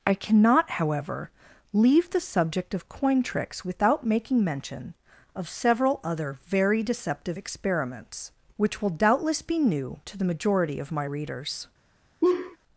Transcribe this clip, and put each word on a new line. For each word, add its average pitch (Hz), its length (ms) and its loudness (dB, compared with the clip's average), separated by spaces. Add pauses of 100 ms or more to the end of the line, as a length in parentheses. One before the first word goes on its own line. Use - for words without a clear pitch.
I 196 100 4
cannot, 226 560 4
however, 147 580 -4 (440)
leave 262 360 4
the 359 120 -2
subject 170 520 -2
of 180 160 -8
coin 269 320 0
tricks - 420 -6
without 208 400 2
making 226 400 2
mention 143 520 -6 (400)
of 185 120 -6
several 254 560 2
other 156 440 -4
very 196 360 2
deceptive 180 560 -4
experiments, 143 920 -6 (260)
which 214 240 0
will 202 100 0
doubtless 233 500 2
be 330 180 -2
new 151 460 0
to - 120 -16
the 190 80 -2
majority 175 540 0
of 139 120 -8
my 147 140 -4
readers. 143 680 -8 (1080)